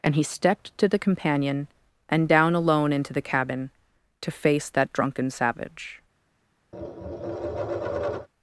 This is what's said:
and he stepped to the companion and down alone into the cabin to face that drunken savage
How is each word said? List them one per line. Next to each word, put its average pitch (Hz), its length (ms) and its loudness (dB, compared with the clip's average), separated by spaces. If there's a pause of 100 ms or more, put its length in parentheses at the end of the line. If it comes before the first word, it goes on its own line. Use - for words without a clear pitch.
and 151 120 2
he 151 80 4
stepped - 560 0
to 208 80 4
the 202 120 2
companion 143 680 0 (400)
and 160 220 2
down 160 260 6
alone 156 380 4
into 143 200 -2
the 139 100 -2
cabin 131 480 -2 (500)
to - 120 -8
face - 380 0
that 135 220 0
drunken 131 380 -2
savage - 720 -4 (2500)